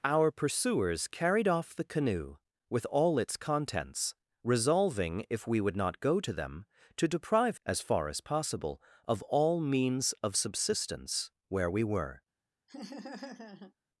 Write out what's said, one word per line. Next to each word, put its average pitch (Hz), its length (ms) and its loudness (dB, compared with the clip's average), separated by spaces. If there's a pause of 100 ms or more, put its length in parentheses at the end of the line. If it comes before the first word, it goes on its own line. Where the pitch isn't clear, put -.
Our 156 280 4
pursuers 139 760 0
carried 202 400 2
off 170 280 0
the 165 80 -4
canoe, 90 540 -2 (340)
with 117 180 0
all 151 300 4
its - 180 -2
contents, 104 800 -2 (300)
resolving, 117 840 2
if 113 160 -4
we 113 140 2
would 98 160 2
not 92 240 0
go 165 220 2
to 113 120 -6
them, 76 340 -8 (280)
to 165 140 0
deprive 214 560 0
as - 160 -2
far 82 280 0
as 73 120 -6
possible, 90 640 -4 (240)
of 113 160 0
all 160 400 2
means 131 500 2 (100)
of 101 140 0
subsistence - 960 -4 (180)
where 92 220 0
we 104 120 0
were. 87 380 -2 (1800)